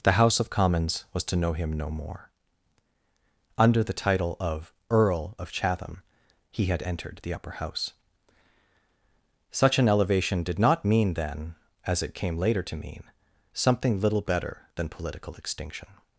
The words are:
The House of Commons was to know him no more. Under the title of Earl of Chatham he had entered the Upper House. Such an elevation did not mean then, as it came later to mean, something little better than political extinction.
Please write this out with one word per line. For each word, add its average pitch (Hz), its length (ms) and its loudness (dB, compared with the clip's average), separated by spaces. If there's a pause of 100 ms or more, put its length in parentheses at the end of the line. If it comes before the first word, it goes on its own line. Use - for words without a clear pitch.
The 95 100 4
House 113 260 6
of 117 100 -2
Commons 87 640 0
was 87 120 -4
to - 100 -4
know 85 180 0
him 78 200 -4
no 76 180 -4
more. 78 400 -10 (1200)
Under 113 280 6
the 98 100 -4
title 92 460 0
of 82 340 -4 (160)
Earl 98 480 2
of - 140 -10
Chatham 85 500 -4 (480)
he - 160 -2
had 87 160 0
entered 85 420 -6
the 87 100 -6
Upper 73 200 -10
House. - 420 -8 (1600)
Such - 300 2
an 117 100 6
elevation 95 540 2
did 87 160 -4
not 131 260 2
mean 104 280 4
then, 78 420 -6 (300)
as 87 180 -2
it - 100 -8
came 85 240 -4
later 98 240 0
to - 140 -8
mean, - 280 -10 (500)
something 120 480 2
little 104 200 2
better 87 420 -4 (120)
than 82 140 -4
political - 460 -10
extinction. - 520 -10 (320)